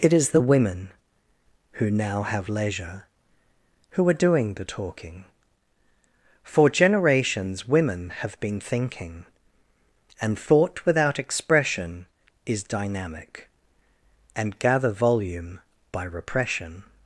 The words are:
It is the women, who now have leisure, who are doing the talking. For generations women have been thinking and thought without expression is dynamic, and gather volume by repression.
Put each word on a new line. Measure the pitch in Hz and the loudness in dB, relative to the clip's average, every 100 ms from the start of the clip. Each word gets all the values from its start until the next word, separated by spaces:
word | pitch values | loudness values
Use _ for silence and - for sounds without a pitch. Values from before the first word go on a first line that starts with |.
It | 165 | 6
is | 165 143 | 4 4
the | 160 | 2
women, | 127 139 107 92 92 _ _ _ _ _ _ _ _ | 6 4 4 -2 -12 _ _ _ _ _ _ _ _
who | - 110 | -4 0
now | 104 104 101 | 0 0 -4
have | 104 107 95 | -4 -6 -4
leisure, | 107 104 98 85 92 - _ _ _ _ _ _ _ _ | -4 -4 -4 -10 -14 -18 _ _ _ _ _ _ _ _
who | - 180 | 0 0
are | |
doing | 170 180 165 107 | 4 4 2 0
the | 98 | -6
talking. | 95 - 95 - 82 87 98 _ _ _ _ _ _ _ _ _ _ _ | -10 -8 -8 -10 -16 -16 -20 _ _ _ _ _ _ _ _ _ _ _
For | - - 147 | -2 4 4
generations | - 180 208 170 131 123 107 95 92 110 | 6 4 6 4 4 2 -4 -4 -6 0
women | 151 151 90 87 - | 2 2 -4 -10 -10
have | 107 - | -10 -6
been | 107 101 | -6 -6
thinking | - 123 123 - 87 82 - _ _ _ _ _ _ _ _ - | -4 -4 -4 -6 -14 -14 -20 _ _ _ _ _ _ _ _ -6
and | 110 104 | -4 -4
thought | - 151 175 - | 4 4 4 0
without | - 160 147 139 | 0 2 2 -2
expression | - - - 156 139 - 85 87 87 _ _ _ | -6 -8 2 2 2 -6 -8 -10 -16 _ _ _
is | - 107 | -6 -6
dynamic, | - 107 101 98 90 78 - - - _ _ _ _ _ _ _ _ | -4 -6 -4 -4 -6 -12 -16 -20 -20 _ _ _ _ _ _ _ _
and | - 107 - | -6 -6 0
gather | 123 131 127 | 0 2 0
volume | 98 120 120 95 87 85 92 _ _ _ | 2 2 2 -2 -8 -10 -16 _ _ _
by | 92 | -10
repression. | 90 85 - 131 120 - 82 87 101 _ | -8 -10 -4 -4 -2 -6 -10 -16 -20 _